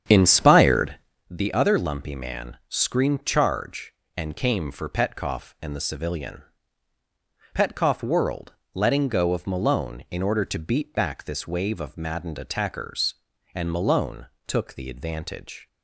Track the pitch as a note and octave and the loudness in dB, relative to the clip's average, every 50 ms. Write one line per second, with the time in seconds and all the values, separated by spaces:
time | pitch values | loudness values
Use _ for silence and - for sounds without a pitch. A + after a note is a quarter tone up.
0 | _ - A2 G2 F#2 - - - - C#3+ D#3+ F3 G2+ C2+ B1 G#1+ G1+ - - - | _ 6 8 8 8 8 6 8 8 8 10 10 8 6 4 2 0 -2 -6 -14
1 | _ _ _ _ _ _ F2+ E2 G2 - - G#2+ C#3+ F#3+ A2 C#3 F#2 D#2 C#2+ C#2 | _ _ _ _ _ _ -6 -4 -4 0 0 0 2 2 2 0 0 -2 -4 -4
2 | - D2 C#2+ C2 B1+ B1 A#1+ A#1+ A#1+ A#1+ A#1+ - _ _ - - - - - B2+ | -6 -8 -8 -8 -8 -8 -8 -8 -10 -12 -14 -18 _ _ -2 -2 -2 0 2 2
3 | C3 C#3+ C#3+ C#3 - - - D3+ C#3 F#2+ C2+ G#1+ - - - - - - _ _ | 2 2 2 0 -2 0 2 2 2 2 0 -2 -6 -10 -14 -16 -16 -18 _ _
4 | _ _ _ - D#2+ D#2 D2 - - B2 A#2 G2 D#2 D2 - - D#2+ C#2+ - - | _ _ _ -6 -6 -6 -6 -2 0 0 0 0 -2 -4 -6 -6 -8 -4 0 0
5 | A#2+ - - - D#2+ D2 C2 A#1+ - - _ _ - D2+ C#2+ C#2+ - - D#2 C#2+ | 0 0 -2 -6 -4 -4 -4 -4 -8 -14 _ _ -8 -8 -6 -6 -6 -6 -6 -4
6 | E2 E2+ F2 D#2+ C#2 G#1 - - - _ _ _ _ _ _ _ _ _ _ _ | -4 -4 -4 -4 -6 -8 -12 -14 -20 _ _ _ _ _ _ _ _ _ _ _
7 | _ _ _ _ _ _ _ _ _ _ _ - G3+ - - - F3+ D3+ B2+ - | _ _ _ _ _ _ _ _ _ _ _ 0 0 0 0 0 0 0 0 0
8 | - A#2 D3+ F3 B2 D2+ A1+ G1+ G1+ - _ _ _ _ _ F2+ G2+ A2+ C#3 C#3+ | -2 0 2 2 2 0 -2 -6 -12 -18 _ _ _ _ _ 0 2 2 4 2
9 | C#3+ B2+ A2+ F#2+ F2 F2 F2+ F2+ - G2 F#2 F2+ G2+ C3+ C#3+ F#2 C#2 A#1 A#1 A#1 | 2 2 2 2 2 2 2 0 -2 -2 -2 0 0 0 0 0 -2 -4 -8 -12
10 | - _ F2 F2+ F#2+ G2 A2 G#2+ G2 - - F2+ D#2+ - A#2 D3 D3 _ _ A2 | -12 _ -4 -2 -2 0 0 0 0 -2 -4 -6 -2 0 -2 -2 -2 _ _ -2
11 | G2+ D#2 C#2 - - - D2 - - - E2+ F2 F#2+ G#2 A2 F2 D#2 C#2+ - - | -2 -2 -4 -8 -8 -8 -8 -8 -6 -4 -2 -2 -2 -2 -2 -4 -6 -8 -6 -8
12 | E2 D#2+ D#2+ E2+ D#2+ E2+ D2+ C#2 C#2 - - G#2+ G#2+ F#2+ - - - - - - | -6 -4 -4 -4 -6 -6 -6 -8 -8 -6 -4 -4 -4 -4 -4 -8 -12 -10 -6 -4
13 | - - - _ _ _ _ _ _ _ _ F2 E2+ E2+ E2 E2+ F#2 B2 D#3+ D3 | -4 -4 -4 _ _ _ _ _ _ _ _ -4 -2 -2 0 0 2 2 2 2
14 | D#2+ A#1+ A1 A1+ A1+ - _ _ _ - - A#2+ - - - - C2 C2 A#1+ B1+ | 0 -4 -8 -12 -16 -18 _ _ _ -2 -2 -2 -2 -4 -10 -10 -8 -8 -8 -6
15 | C#2+ E2 D#2+ D#2 D#2+ - - G1+ - - - - - _ _ _ | -6 -6 -6 -6 -6 -8 -10 -12 -12 -16 -18 -18 -20 _ _ _